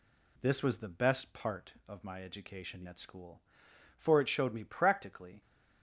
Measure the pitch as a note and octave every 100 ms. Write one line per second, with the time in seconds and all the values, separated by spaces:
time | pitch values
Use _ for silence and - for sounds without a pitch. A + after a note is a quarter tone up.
0 | _ _ _ _ B2+ C#3 C#3 G#2 G#2 E2+
1 | B2 C3 - - A2+ F#2+ - - - G2+
2 | G2+ F#2 F#2+ G2+ F#2+ F#2+ F2+ F#2 F2+ F2+
3 | - F#2+ F2 E2+ _ _ - - - _
4 | - D3+ C3+ - C3 A2 G#2 - F#3 G3
5 | G2 - F2+ - _ _ _ _